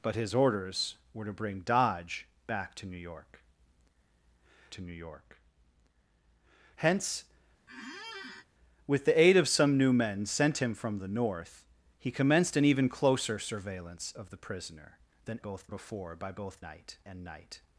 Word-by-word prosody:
But 110 -1 -4
his 110 -2 -4
orders 105 -8 +1 0.2
were 110 -1 -11
to 105 - -8
bring 100 -2 -8
Dodge 100 -6 0 0.2
back - - -6
to - - -12
New 90 -1 -13
York 85 -1 -17 1.3
to 95 - -14
New 85 -1 -13
York. 85 -1 -17 1.4
Hence, 170 +5 0 1.6
with 140 -1 0
the - - +4
aid 180 +4 +10
of 175 -8 +6
some 145 -1 +5
new 135 -1 +5
men 110 -5 +1
sent 145 +8 +1
him 125 -4 -1
from 105 0 -7
the 95 - -11
North, 100 -5 -5 0.4
he 130 - -6
commenced 155 +7 +3
an 145 -1 +4
even 135 -3 +4
closer 130 -6 +1
surveillance 90 -6 -9
of - - -15
the - - -17
prisoner 80 -2 -13 0.3
than 115 +1 -9
both 95 -2 -13
before 95 -4 -12
by 95 +3 -10
both 95 0 -13
night - - -17
and 95 -2 -17
night. 90 - -16
105 Hz, 150 wpm, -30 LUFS, 95-130 Hz, 1.6 s, aid